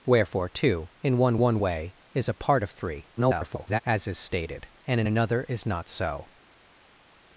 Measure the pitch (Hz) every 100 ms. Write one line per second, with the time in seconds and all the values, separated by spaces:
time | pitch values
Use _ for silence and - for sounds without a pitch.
0 | - 120 101 98 90 - 143 87 85 -
1 | 139 123 127 113 120 110 98 82 85 -
2 | - 135 123 - - 135 101 - 90 73
3 | - - 127 85 - - - 107 123 107
4 | - 90 - 92 82 69 - - - 120
5 | 107 110 117 117 - 120 113 87 - -
6 | 87 71 - - - - - - - -
7 | - - _